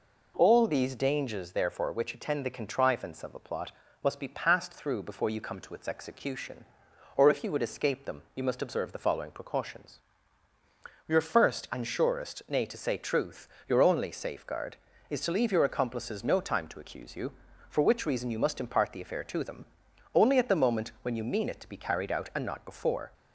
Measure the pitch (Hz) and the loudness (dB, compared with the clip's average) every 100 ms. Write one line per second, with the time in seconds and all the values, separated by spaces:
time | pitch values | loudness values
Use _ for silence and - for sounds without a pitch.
0 | _ _ _ - 185 240 220 143 131 123 | _ _ _ 4 6 8 6 2 0 0
1 | 139 147 131 104 90 101 90 - 76 98 | 0 2 -2 -4 -4 0 0 0 -4 -2
2 | 117 120 - 147 131 127 107 - 131 123 | -4 -6 -4 -4 -4 -6 -6 2 2 2
3 | 92 80 76 69 - 82 87 - _ _ | -4 -10 -12 -14 -8 -6 -6 -12 _ _
4 | 139 - 135 - - 180 - - 147 117 | -2 -2 -10 -2 2 2 0 -8 -4 -4
5 | 87 - 110 110 - 98 - 87 - - | -4 -2 -2 -2 -6 -10 -10 -8 -8 -8
6 | - - 143 131 - - - _ _ _ | -10 -8 -8 -6 -10 -14 -18 _ _ _
7 | - - 147 147 214 147 117 - 143 135 | -6 6 6 6 -2 0 -2 0 -2 -2
8 | - 73 - - 131 123 131 113 92 - | -8 -10 -10 -4 -2 -2 -4 -2 -4 0
9 | 104 80 76 - - 139 120 - - - | 0 0 -4 -10 -4 -4 -4 -14 -20 -20
10 | _ _ _ _ _ _ _ _ - - | _ _ _ _ _ _ _ _ -20 -20
11 | - 160 156 233 180 - - 127 117 - | 2 2 6 4 4 2 -6 -4 -4 2
12 | 151 78 71 - - 139 110 - - 101 | 2 2 -6 -12 -4 -2 -2 -4 -4 -4
13 | - 165 95 - - - - 123 160 160 | 0 0 -2 -10 -20 -20 0 4 6 4
14 | 92 - 90 71 - 62 55 - _ _ | -2 -4 -6 -8 -8 -6 -6 -12 _ _
15 | _ 143 - 180 240 180 139 - 123 120 | _ -6 -2 0 2 4 2 2 -2 -2
16 | - 104 120 185 - 101 80 - - 65 | -6 -4 0 0 2 -2 -2 -12 -14 -14
17 | 60 87 120 - - - - - 156 240 | -12 -6 -6 -8 -20 -20 -2 2 2 2
18 | 160 123 123 110 147 - 123 117 104 92 | 0 -2 -2 0 0 -2 0 2 2 -2
19 | 90 76 - 170 - - - _ _ _ | -6 -6 -4 -6 -6 -10 -20 _ _ _
20 | - 170 226 269 247 180 127 117 110 - | 0 4 6 4 4 4 4 2 -4 -6
21 | 123 113 110 202 147 - - - - 87 | -4 -4 -2 -2 -2 -6 -12 -10 -4 -2
22 | 98 80 90 143 117 78 - - 165 113 | 0 -4 -4 -6 -6 -6 -10 -4 -2 -2
23 | - _ _ | -8 _ _